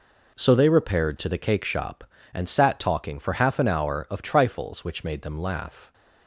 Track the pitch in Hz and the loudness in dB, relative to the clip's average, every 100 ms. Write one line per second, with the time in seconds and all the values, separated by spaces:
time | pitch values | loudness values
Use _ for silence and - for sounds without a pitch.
0 | _ _ _ - - 123 151 160 - 90 | _ _ _ -2 4 6 6 4 2 0
1 | 78 71 - 85 - 104 - - 60 - | 0 -2 -4 -4 0 -2 -2 -6 -6 -12
2 | - _ - - 90 - 139 - - 78 | -20 _ -12 -6 -2 4 4 2 -2 -2
3 | - 71 - - 127 - 123 82 73 71 | -4 -8 -6 0 0 2 0 0 -2 -4
4 | - 98 - 151 127 - 53 - 90 - | -6 -10 0 2 2 -2 -8 -8 -8 -6
5 | 82 73 - 76 92 85 - - - _ | -6 -6 -6 -6 -4 -6 -8 -16 -20 _
6 | _ _ | _ _